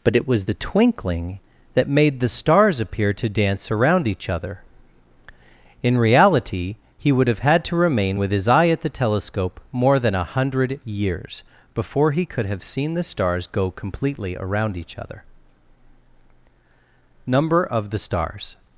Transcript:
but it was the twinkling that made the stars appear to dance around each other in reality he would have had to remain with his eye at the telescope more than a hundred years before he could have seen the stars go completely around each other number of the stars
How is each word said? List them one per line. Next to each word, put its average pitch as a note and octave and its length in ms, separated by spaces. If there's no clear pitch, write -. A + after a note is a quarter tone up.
but A2+ 120
it A#2+ 120
was A2+ 180
the F#2+ 120
twinkling F#2+ 840
that B2+ 140
made C#3+ 320
the B2 80
stars F3 520
appear G#2 340
to A2+ 140
dance G2 420
around C3+ 360
each G2 220
other F2+ 340
in B2 160
reality A2+ 760
he C#3+ 140
would B2+ 160
have A2+ 120
had D#3+ 260
to E3+ 100
remain G#2+ 440
with G2+ 140
his G2+ 160
eye D3+ 200
at - 120
the D#3 100
telescope G#2 680
more C3 260
than A#2 160
a F#2 100
hundred C3 600
years G2+ 580
before C#3 380
he E3+ 140
could A2 200
have F#2+ 160
seen D3+ 320
the F3 80
stars F2+ 460
go F#2+ 220
completely G#2 680
around G2+ 400
each - 220
other - 260
number D#3 360
of G#2+ 260
the G#2 100
stars - 560